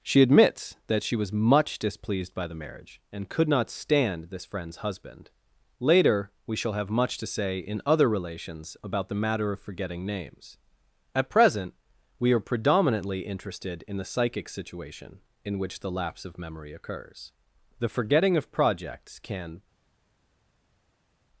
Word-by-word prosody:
She 140 - +6
admits 135 +2 +6
that 110 -1 +1
she - - -1
was 105 -3 -3
much 125 +8 +4
displeased 100 -3 -4
by 90 -2 -4
the 85 - -11
marriage, 75 -2 -13
and 100 -2 -9
could 165 0 +1
not 135 -7 +2
stand 115 - 0
this 90 +1 -11
friend's 85 -4 -8
husband. 105 -3 -9 0.5
Later 125 - +5 0.2
we 110 - -3
shall 110 0 -2
have 105 -1 -3
much 125 +4 +1
to - - -6
say 95 -3 -3
in 105 +4 -6
other 155 -2 +5
relations 85 -4 -6
about 100 -2 -4
the - - -4
matter 105 0 0
of 100 - -6
forgetting 90 -2 -7
names. 95 -6 -8 0.6
At 130 0 0
present 105 - +5 0.5
we 125 0 +3
are 120 - +5
predominantly 110 - +2
interested 95 -3 -8
in 100 -2 -6
the 95 - -6
psychic 120 +3 -2
situation - - -12 0.2
in 100 -1 -4
which 95 -1 -5
the 95 - -6
lapse 90 -2 -5
of 90 -1 -12
memory 80 -3 -11
occurs. - - -12 0.5
The 115 - -1
forgetting 155 - +3
of 150 - -3
projects - - -1
can 85 -2 -9
100 Hz, 155 wpm, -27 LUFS, 95-120 Hz, 0.6 s, She